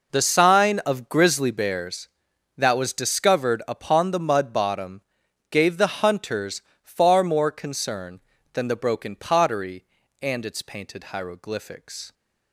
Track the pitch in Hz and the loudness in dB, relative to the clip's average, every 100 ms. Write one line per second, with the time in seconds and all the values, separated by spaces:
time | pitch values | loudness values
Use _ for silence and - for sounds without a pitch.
0 | _ 139 - - 180 196 208 202 147 131 | _ -2 0 4 6 6 4 0 -4 -6
1 | 120 147 175 139 131 110 101 92 90 - | -2 4 4 4 -2 -2 -4 -4 -8 -12
2 | - _ _ _ _ - 131 123 131 - | -16 _ _ _ _ 0 2 2 -2 -4
3 | 127 - 202 185 127 113 - 120 - 160 | -4 0 2 2 2 -2 -4 -12 2 2
4 | 185 180 160 143 131 117 101 98 92 95 | 2 -2 2 2 2 -2 -2 -4 -10 -14
5 | _ _ _ _ _ 151 165 170 202 - | _ _ _ _ _ 2 2 2 0 2
6 | 214 208 - 107 98 - _ _ _ - | 0 0 -4 -6 -6 -12 _ _ _ 2
7 | 175 185 180 151 151 - 147 135 - 104 | 4 6 4 0 0 -4 -10 -8 -6 -8
8 | 90 92 _ _ _ - 123 120 123 110 | -10 -16 _ _ _ -6 -4 -2 -2 -2
9 | 110 101 - 165 165 107 95 92 _ _ | -6 -14 0 2 2 -2 -8 -12 _ _
10 | _ _ 139 123 110 - - 104 95 101 | _ _ -6 -6 -8 -10 -12 -14 -14 -16
11 | - 98 90 90 - 107 - - _ - | -12 -10 -10 -12 -8 -10 -10 -20 _ -16
12 | - _ _ _ _ | -16 _ _ _ _